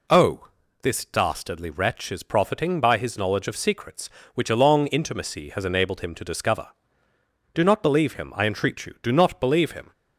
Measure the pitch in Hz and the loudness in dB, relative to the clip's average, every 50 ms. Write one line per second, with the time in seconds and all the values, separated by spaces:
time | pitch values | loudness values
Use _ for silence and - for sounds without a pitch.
0 | _ _ - 180 151 95 65 - - _ _ _ _ _ _ _ - 139 113 - | _ _ 6 6 6 4 0 -4 -16 _ _ _ _ _ _ _ -4 -4 -4 -4
1 | - _ - 113 92 82 71 - - - 90 80 85 82 71 78 92 113 - - | -8 _ -2 0 0 0 -2 -6 -8 -10 -10 -8 -8 -10 -4 -2 -2 -2 -2 -6
2 | - - 101 87 - _ - 107 98 - - - 156 175 185 165 120 120 120 104 | -10 -10 -10 -10 -8 _ 2 0 2 2 -2 -4 -2 -2 0 2 4 4 4 2
3 | 120 120 - 104 98 92 98 98 - - - - - 208 202 - - - _ - | 0 -6 -4 -2 0 0 0 0 -2 -4 -8 -2 -2 -2 -2 -4 -8 -16 _ -14
4 | - - _ - - _ _ - 120 - 113 117 131 147 151 147 147 139 - 139 | -16 -14 _ -20 -20 _ _ -6 -2 -2 2 4 6 6 6 4 2 0 -2 -4
5 | - - 127 92 82 - - 78 73 71 - 104 95 92 90 92 95 92 95 - | -4 -4 -8 -8 -8 -8 -10 -10 -12 -10 -8 -6 -4 0 2 0 0 0 -2 -8
6 | - 87 82 - - - 80 - - 110 113 - - - _ _ _ _ _ _ | -8 -10 -10 -10 -10 -10 -8 -4 -2 -2 -2 -2 -4 -16 _ _ _ _ _ _
7 | _ _ _ _ _ _ _ _ _ _ _ - 170 190 214 - - 156 139 156 | _ _ _ _ _ _ _ _ _ _ _ 2 4 4 4 4 2 2 2 2
8 | 160 135 - - 78 67 65 92 104 107 104 - - 135 - - - - - _ | 2 0 -4 -8 -12 -8 -2 0 0 0 0 0 -2 -4 -4 -4 -16 -16 -16 _
9 | - 120 123 156 180 - - _ - 127 147 175 160 - - 76 - 73 _ _ | -2 2 4 4 4 4 2 _ 0 0 2 2 0 -2 -4 -14 -18 -20 _ _
10 | _ _ _ | _ _ _